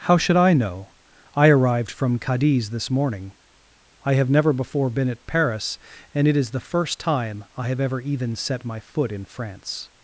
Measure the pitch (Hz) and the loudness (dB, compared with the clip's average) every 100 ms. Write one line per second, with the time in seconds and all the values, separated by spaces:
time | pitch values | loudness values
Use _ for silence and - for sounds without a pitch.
0 | - 175 - 175 185 160 107 90 98 _ | 4 2 4 4 6 4 2 -6 -14 _
1 | _ _ _ - 151 139 127 120 113 - | _ _ _ 4 6 6 4 0 -4 -2
2 | 127 120 - 127 147 135 107 117 - 131 | -2 0 -2 0 2 2 -2 -8 -2 -2
3 | 143 101 95 - _ _ _ _ _ _ | -2 -4 -12 -16 _ _ _ _ _ _
4 | 139 135 131 147 151 127 123 143 131 120 | 0 0 4 4 2 0 -2 -2 -2 0
5 | 127 120 - 165 147 107 - - - - | -2 -4 -4 0 0 -2 -8 -12 -18 -20
6 | - 147 147 147 117 123 - 170 170 - | -6 0 2 2 0 -6 -4 -4 -2 -4
7 | - 139 113 104 104 - 123 127 135 127 | -2 -2 -2 -8 -12 -8 -4 -2 -2 -2
8 | 135 139 123 117 - 127 120 113 - - | -4 -4 -4 -4 -6 -6 -6 -10 -8 -4
9 | 120 101 98 - 113 98 - - - _ | -4 -4 -10 -10 -12 -12 -14 -14 -14 _